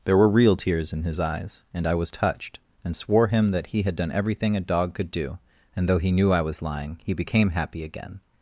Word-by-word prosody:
There 95 0 +4
were 105 +2 +8
real 110 -1 +6
tears 85 -5 -2
in 80 0 -5
his 85 -2 -4
eyes, - - -5
and 85 -1 -3
I 80 - +1
was 85 -1 -1
touched, - - -3 0.3
and 85 -2 -4
swore 110 +7 +3
him 110 -1 +3
that 90 -4 -2
he 105 - -1
had 95 -4 -2
done 85 -1 -3
everything 105 +1 0
a - - -1
dog 90 -1 -1
could - - -5
do, - - -5 0.4
and 90 -1 -1
though 95 -1 +4
he 95 +2 0
knew 95 +1 +4
I 85 -2 +3
was 80 0 -5
lying 75 +1 -7
he 95 - -3
became 100 +4 +2
happy 80 -1 -5
again. 95 +5 -12
90 Hz, 240 wpm, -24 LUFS, 85-100 Hz, 0.4 s, were